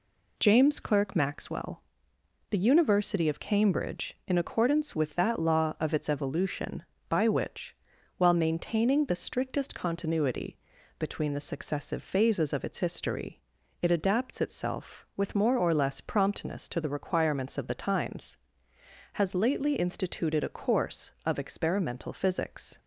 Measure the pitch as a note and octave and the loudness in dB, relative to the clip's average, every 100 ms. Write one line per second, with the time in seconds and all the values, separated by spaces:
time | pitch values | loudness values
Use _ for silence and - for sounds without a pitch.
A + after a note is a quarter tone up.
0 | _ _ _ _ G#3 A3+ C#4 - - G3+ | _ _ _ _ 6 6 6 2 0 0
1 | G3+ - C#3+ - - D#3+ - E3 _ _ | 2 0 -2 -4 -6 -6 -6 -12 _ _
2 | _ _ _ _ _ F#3 G#3 D4+ C4 G#3 | _ _ _ _ _ 2 4 6 6 4
3 | G#3 E3+ D#3 - - G#3 G#3+ D#3+ C#2+ - | 2 0 0 0 0 2 4 2 -2 -6
4 | - - - F3+ E3+ - B3 D4+ D4 D#3+ | -10 -12 0 0 0 0 2 2 0 -2
5 | D#3 - G3+ A3+ E3 D#3+ D#3+ - D#3 D#3 | 0 2 0 2 2 2 0 -2 -2 0
6 | - C#3+ C#3 D#3 F#3+ - - - - _ | -2 -2 -2 -2 -2 -4 -6 -8 -12 _
7 | _ E3 A3+ D3+ - - - _ _ _ | _ 0 2 2 -2 -8 -14 _ _ _
8 | _ _ F3 F3 D#3+ E3 - A3 A#3 C#4+ | _ _ 4 4 2 0 -2 0 2 2
9 | C#4+ F3 - B3 C4 C#4+ C4+ - F3 E3 | 2 0 0 -4 -2 -2 -4 -4 -4 -2
10 | D#3+ D#3+ C#3+ A1 - - _ - - _ | -2 0 0 -2 -6 -12 _ -20 -20 _
11 | D#3 - D3+ C#3+ - C#3+ - D3 - B2+ | -6 -2 -2 -2 -4 -6 -4 -4 -2 -6
12 | - F#3+ A3+ F#3+ D3+ C3+ - - F3 - | -2 2 2 2 0 -2 -4 -4 -4 -2
13 | - A2 - - _ _ _ _ E3+ E3+ | -4 -4 -8 -12 _ _ _ _ 0 2
14 | F#3+ A3 C4 - - - A2 G#2+ - - | 2 0 -4 -4 -4 -2 -4 -4 -8 -20
15 | - - G3+ G3 G#3+ B3+ F3 D#3 C#3 - | -14 -4 -2 0 2 2 2 2 0 -2
16 | - G#3+ G3 - C3+ B2 - E3+ C#3+ C#3+ | -4 0 0 0 -8 -8 -4 -4 -2 -6
17 | - E3+ D#3+ D3 C3 - C3 B2+ - F#3+ | -2 0 2 0 -4 -6 -4 -4 0 0
18 | A#2+ - - - _ _ _ _ - - | -2 -6 -12 -14 _ _ _ _ -20 -20
19 | - - F#3+ F3+ A#3 C#4+ D4 D4 F3+ - | -14 -2 0 2 0 2 0 0 0 -2
20 | F3+ - E3 D#3 C#3+ - - G3 A2 - | -6 -2 0 0 -2 -4 0 0 0 -4
21 | - _ - D3+ C3+ - D#3+ G3 D3+ B2+ | -6 _ -4 -2 -4 -2 0 0 -2 -4
22 | - - F#3+ - - - - - | -8 -2 -2 0 -6 -8 -10 -10